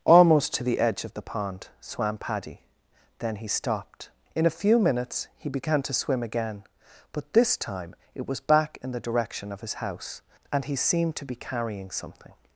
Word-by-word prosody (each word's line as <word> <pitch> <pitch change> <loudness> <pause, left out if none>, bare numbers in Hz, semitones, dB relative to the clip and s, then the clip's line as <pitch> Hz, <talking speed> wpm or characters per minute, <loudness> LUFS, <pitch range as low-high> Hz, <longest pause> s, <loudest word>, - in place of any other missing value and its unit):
Almost 165 -3 +9
to - - -1
the 125 -1 0
edge 115 -4 +1
of - - -10
the - - -7
pond 95 -2 -6
swam 105 0 -3
Paddy. - - -6 0.6
Then 115 -2 -3
he 110 +1 -9
stopped. - - -2 0.2
In 160 +1 +4
a 165 - -2
few 220 +3 +6
minutes 125 - +1
he 155 - -8
began 145 +1 0
to 135 - -4
swim 130 -1 +1
again, 110 -3 -4 0.5
but 150 -2 -7
this 240 +2 +7
time 90 -3 -6 0.2
it 130 - -6
was 135 - -3
back 155 0 +3
in 130 0 -6
the 120 -2 -5
direction 115 -3 -2
of 100 - -9
his - - -4
house, - - -7 0.3
and 140 -2 0
he 140 0 -2
seemed 165 +3 +2
to 145 - -5
be 125 -2 -6
carrying 110 -6 -5
something. - - -8
125 Hz, 190 wpm, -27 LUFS, 110-155 Hz, 0.6 s, Almost